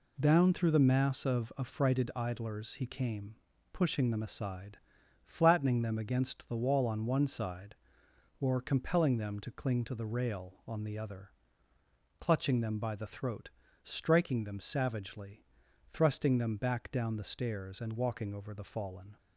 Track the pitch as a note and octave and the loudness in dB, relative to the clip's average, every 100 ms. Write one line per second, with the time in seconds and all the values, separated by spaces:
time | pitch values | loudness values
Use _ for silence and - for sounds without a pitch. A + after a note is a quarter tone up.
0 | _ - C#3+ E3 F3+ F3+ F3 D3+ C3 C3 | _ 0 6 6 6 4 4 6 6 6
1 | C#3 C3 C#3 B2 A2+ - C3 - C3+ C3 | 2 0 0 0 -2 -6 -8 0 2 2
2 | A#2+ B2 A#2+ A#2 A2+ G#2+ A2 - B2 - | 0 -2 -4 -4 -4 -6 -8 -6 -8 -2
3 | B2 G#2+ G2+ A2 _ _ _ - F3+ - | -4 -4 -8 -14 _ _ _ -2 -2 2
4 | B2 A2 A2 - G2+ F#2 G2+ - _ _ | 0 0 -4 -6 -6 -6 -12 -18 _ _
5 | _ _ _ - E3 E3+ C3+ A#2+ A#2 A2 | _ _ _ 4 6 6 4 2 0 -2
6 | A2 B2+ B2+ - - A#2 B2 C#3 A#2+ G#2+ | -2 -2 -2 -4 -6 -2 0 2 0 -2
7 | A2+ C3+ C#3+ - G2 F2+ G2+ - _ _ | 0 0 0 -2 -6 -6 -14 -20 _ _
8 | _ _ _ _ C3 B2+ - C3+ - F3 | _ _ _ _ 0 0 0 0 2 2
9 | D#3 A#2+ G#2+ G2+ A2+ - C3+ A#2+ A#2 A2+ | 4 2 0 -4 -8 -6 0 0 -2 -4
10 | A2 A#2+ B2 G2 F#2 - - G#2+ G#2+ G#2+ | -4 -2 -2 -4 -8 -14 -8 -6 -4 -6
11 | G#2+ F#2+ F#2+ _ _ _ _ _ _ _ | -6 -10 -14 _ _ _ _ _ _ _
12 | _ _ - D#3+ - B2 A2+ G#2+ A2 G#2 | _ _ 2 2 4 2 2 -2 -2 -4
13 | G#2+ - C3 G#2+ - _ _ _ - - | -8 -4 -4 -4 -10 _ _ _ -8 -4
14 | - E3 F3 B2 G#2 G2+ - C#3+ B2+ A2 | 4 4 4 -2 -2 -6 -4 0 0 -2
15 | G2 - G2 G2+ _ _ _ _ _ - | -8 -12 -14 -16 _ _ _ _ _ 2
16 | D#3+ - C#3+ B2+ A2+ G#2+ B2+ A#2+ - C3 | 2 4 2 4 2 0 -2 -2 -2 -4
17 | A#2 A2 G2+ - A#2+ G#2 F#2+ F#2+ A2+ A2+ | -2 -4 -6 -4 -4 -4 -6 -8 -6 -2
18 | B2 - G#2 G2+ G2+ G2 G2 A2 G2 F#2 | -2 -2 -6 -6 -8 -12 -8 -6 -6 -8
19 | G2 G#2+ _ | -16 -20 _